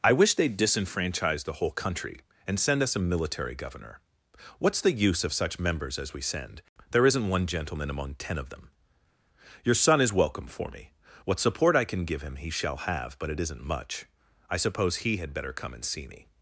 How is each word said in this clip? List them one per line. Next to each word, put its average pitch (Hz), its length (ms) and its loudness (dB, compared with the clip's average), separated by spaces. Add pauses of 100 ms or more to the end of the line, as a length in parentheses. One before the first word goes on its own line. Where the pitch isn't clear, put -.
I 117 100 8
wish 185 200 6
they'd 120 240 2
disenfranchise 90 840 0
the 78 160 -8
whole 80 100 0
country, - 520 -4 (260)
and 98 120 0
send 139 220 2
us 131 140 0
a 104 40 0
military 80 540 -2
governor. 62 460 -12 (580)
What's - 240 2
the 185 120 6
use 101 300 4
of 85 80 -2
such - 280 -2
members 76 400 -2
as 69 120 -8
we 71 100 -10
send? 60 420 -8 (260)
There 120 160 4
isn't 127 240 4
one 92 160 2
gentleman 78 460 -4
among 69 240 -6
ten - 240 -6
of 65 100 -10
them. - 220 -16 (960)
Your 120 80 4
son 156 260 6
is 117 140 2
welcome 78 320 2
for - 240 -8
me. - 220 -16 (320)
What 95 160 0
support 160 340 4
I 123 120 4
can 92 180 -2
give 76 180 -4
him 69 140 -10
he 78 140 -8
shall 73 260 -4
have, 67 420 -6
but 78 120 -6
it 78 100 -4
isn't 78 240 -4
much. - 440 -6 (420)
I 90 80 -2
suppose 98 400 0
he 113 200 -2
had 76 160 -8
better 67 200 -8
come - 200 -8
and 58 120 -12
see 71 200 -8
me." - 240 -18 (140)